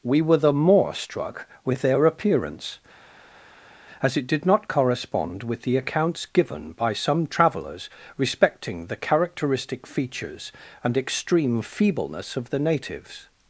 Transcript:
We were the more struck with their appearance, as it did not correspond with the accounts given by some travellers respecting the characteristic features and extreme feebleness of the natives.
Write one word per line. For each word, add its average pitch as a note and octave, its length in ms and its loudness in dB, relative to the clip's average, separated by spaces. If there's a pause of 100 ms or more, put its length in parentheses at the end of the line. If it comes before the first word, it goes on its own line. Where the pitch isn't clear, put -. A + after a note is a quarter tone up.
We C#3+ 200 2
were D#3+ 140 6
the D3 160 4
more D3 420 6
struck - 520 -8 (160)
with B2+ 200 -2
their C3+ 240 4
appearance, D#3 720 -2 (1200)
as C3+ 160 0
it B2+ 100 -2
did - 200 -2
not G#3 240 2
correspond A2 760 0
with A#2 200 -6
the B2 120 0
accounts D#3 500 -2
given D3+ 460 -2
by A#2 220 -2
some D3+ 340 0
travellers F2 640 -2 (260)
respecting B2 720 -2
the A2+ 100 -6
characteristic D3+ 920 -2
features - 680 -8 (320)
and B2 100 2
extreme C3 680 0
feebleness G#2+ 760 -2
of A#2+ 120 -6
the C#3 100 -2
natives. - 680 -4 (220)